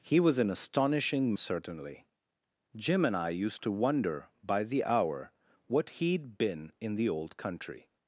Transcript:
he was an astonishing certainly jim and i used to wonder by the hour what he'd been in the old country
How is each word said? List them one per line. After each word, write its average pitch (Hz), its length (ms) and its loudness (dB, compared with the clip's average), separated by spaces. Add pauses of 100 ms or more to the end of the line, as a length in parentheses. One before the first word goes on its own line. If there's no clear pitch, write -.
he 156 180 4
was 156 200 4
an 110 100 4
astonishing 135 880 0
certainly 80 720 -6 (680)
jim 165 280 2
and 110 120 2
i 85 140 0
used 92 320 -4
to 110 100 0
wonder 101 580 0 (120)
by 101 220 0
the 123 200 -2
hour 82 480 0 (360)
what 135 300 0
he'd 165 400 -2
been 82 420 -2
in 107 160 -4
the 113 140 2
old 78 280 -4
country 85 520 -8 (180)